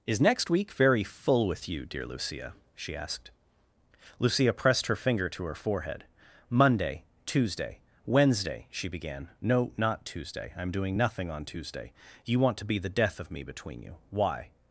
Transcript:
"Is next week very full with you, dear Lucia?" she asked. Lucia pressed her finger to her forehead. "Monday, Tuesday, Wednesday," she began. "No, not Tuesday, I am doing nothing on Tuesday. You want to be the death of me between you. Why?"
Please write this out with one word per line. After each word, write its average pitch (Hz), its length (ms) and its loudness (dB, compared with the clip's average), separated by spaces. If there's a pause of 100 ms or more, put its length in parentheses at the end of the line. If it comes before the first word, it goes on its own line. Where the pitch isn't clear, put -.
"Is 110 120 0
next 208 300 4
week 190 220 2
very 131 320 6
full 120 440 2
with 82 220 -4
you, 71 160 -4
dear 64 220 -8
Lucia?" 64 480 -8 (180)
she - 220 -8
asked. - 340 -8 (880)
Lucia 120 340 4
pressed - 360 2
her 113 80 2
finger 101 340 0
to - 140 -6
her 80 100 -4
forehead. 87 520 -4 (440)
"Monday, 120 560 2 (220)
Tuesday, 90 540 -2 (260)
Wednesday," 104 640 2
she - 160 -8
began. 78 420 -8 (120)
"No, 123 340 0
not 110 300 -2
Tuesday, - 500 -10
I 87 60 -8
am 90 100 -4
doing 95 280 -2
nothing 101 340 -2
on 76 160 -8
Tuesday. 64 460 -12 (340)
You 120 120 2
want 127 200 2
to 107 60 -8
be 104 120 0
the 95 140 -2
death 104 280 2
of 82 120 -10
me 73 120 -8
between 65 380 -12
you. 55 160 -16 (140)
Why?" 95 400 0 (200)